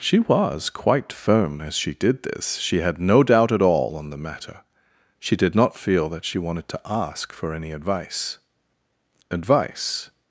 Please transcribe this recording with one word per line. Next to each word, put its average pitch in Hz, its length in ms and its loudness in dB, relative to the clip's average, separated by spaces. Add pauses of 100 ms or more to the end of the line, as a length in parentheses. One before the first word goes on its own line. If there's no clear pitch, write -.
She - 160 2
was 165 540 2
quite - 420 0
firm 87 480 2
as 76 140 -8
she - 180 -4
did 120 300 0
this. - 320 -6
She - 220 -2
had 85 220 -2
no 98 220 6
doubt 117 300 4
at 104 100 2
all 76 340 4
on 76 140 -10
the 71 80 -10
matter. - 440 -12 (580)
She - 160 0
did 90 180 2
not 110 240 2
feel 87 320 0
that 82 160 -10
she - 140 -4
wanted 85 300 -6
to - 140 -10
ask 98 480 -6
for 80 220 -8
any 80 180 -8
advice 80 680 -6 (880)
advice. - 840 -2 (200)